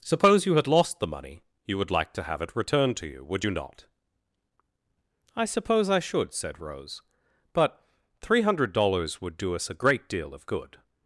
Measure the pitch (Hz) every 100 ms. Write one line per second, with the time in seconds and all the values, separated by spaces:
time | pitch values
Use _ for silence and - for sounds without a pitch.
0 | - 160 202 202 190 156 139 160 170 -
1 | 87 71 67 71 _ _ - 98 87 87
2 | 78 - 85 76 82 - - 147 135 -
3 | 80 65 69 95 104 85 67 - _ _
4 | _ _ _ _ _ _ _ _ _ _
5 | _ _ _ - 220 - 208 226 196 190
6 | - 170 92 - 80 73 78 71 69 -
7 | _ _ _ _ _ - 151 _ _ _
8 | _ _ - 233 208 175 120 98 101 92
9 | 80 - 113 82 95 87 - 90 127 127
10 | _ 92 76 - - 95 - - _ _